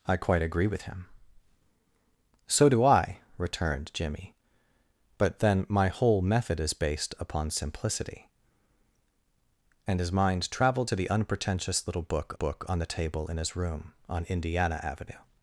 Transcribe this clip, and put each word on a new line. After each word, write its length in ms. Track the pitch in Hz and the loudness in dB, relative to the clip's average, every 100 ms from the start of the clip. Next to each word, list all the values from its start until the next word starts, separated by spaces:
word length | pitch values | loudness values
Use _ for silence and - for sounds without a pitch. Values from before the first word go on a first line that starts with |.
| - | 0
I 100 | 92 | 0
quite 240 | - 87 | 2 2
agree 260 | 82 85 104 | 2 2 0
with 160 | 95 | 0
him." 260 | - 92 87 - - - _ _ _ _ _ _ _ _ _ _ - | -8 -12 -14 -20 -20 -20 _ _ _ _ _ _ _ _ _ _ -2
"So 220 | - 147 | 6 6
do 140 | 117 | 8
I," 360 | 131 110 90 92 _ - | 6 6 4 -8 _ -6
returned 560 | 87 - 82 69 73 | -6 -2 -2 -2 -6
Jimmy, 420 | - 82 73 95 _ _ _ _ _ _ _ _ _ | -6 -6 -6 -12 _ _ _ _ _ _ _ _ _
"but, 200 | 98 - | 0 2
then, 280 | 107 95 - | 2 2 2
my 200 | 104 95 | 2 2
whole 340 | - 123 104 | 2 2 4
method 360 | 92 113 - 76 | 2 0 0 -2
is 140 | 78 | -2
based 400 | - 76 73 - - | -2 -2 -2 -6 -8
upon 320 | - 78 78 | -6 -4 -4
simplicity." 800 | - 76 - 110 - - - - _ _ _ _ _ _ _ _ _ _ _ _ _ _ _ | -4 -6 -4 -4 -4 -8 -10 -20 _ _ _ _ _ _ _ _ _ _ _ _ _ _ _
And 140 | - 92 | -2 0
his 120 | 87 | 2
mind 380 | 98 95 92 - | 2 2 2 -4
traveled 400 | - 131 127 120 | 2 2 2 -2
to 80 | 98 | -2
the 140 | 90 | 0
unpretentious 760 | 104 107 98 - 92 - 90 - | 0 0 -2 -2 -2 -2 -4 -4
little 160 | 85 | -6
book 300 | 80 78 - | -2 -4 -4
book 320 | - 76 - - | -4 -4 -4 -4
on 100 | 90 | -2
the 140 | 82 | -2
table 340 | - 80 78 78 | -4 -4 -4 -4
in 100 | 80 | -4
his 180 | 82 | -4
room 400 | - 87 78 - _ - | -4 -4 -4 -10 _ -6
on 180 | 85 | -6
Indiana 540 | 82 90 82 85 87 80 | -2 -2 0 0 0 -2
Avenue. 360 | 80 67 - - - _ | -6 -8 -12 -16 -20 _